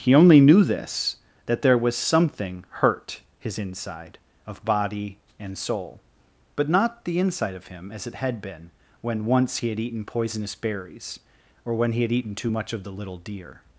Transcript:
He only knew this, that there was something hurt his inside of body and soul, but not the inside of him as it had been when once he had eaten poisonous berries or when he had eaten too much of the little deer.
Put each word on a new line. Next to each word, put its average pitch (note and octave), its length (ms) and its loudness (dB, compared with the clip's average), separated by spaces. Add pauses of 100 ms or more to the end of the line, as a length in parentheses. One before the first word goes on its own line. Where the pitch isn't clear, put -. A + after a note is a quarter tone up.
He B2+ 140 6
only D#3+ 240 10
knew D#3 240 8
this, - 540 -4 (280)
that A#2+ 160 -2
there B2+ 160 4
was A#2+ 180 0
something G2 720 -2
hurt - 520 -2 (160)
his A2 220 -8
inside F2+ 580 -10 (300)
of G2+ 180 -14
body G#2 540 -2 (200)
and G2 160 -10
soul, G2 460 -8 (540)
but C#3+ 120 -2
not G3 380 0
the F3 140 -2
inside E3 340 -2
of F#2 140 -14
him F#2 240 -14
as A2 160 -12
it A#2 80 -10
had B2 260 -4
been E2+ 300 -14 (300)
when A2 240 -4
once B2+ 320 2
he A#2 160 -4
had G#2+ 80 -4
eaten A2+ 260 -6
poisonous A2 500 -6
berries G2+ 640 -8 (460)
or A#2 80 -4
when A#2 200 0
he A#2+ 100 0
had A2+ 80 0
eaten A#2+ 240 -2
too A2+ 160 -4
much A2 240 -4
of G2+ 100 -8
the G2 80 -10
little F#2+ 240 -8
deer. F2+ 460 -14 (180)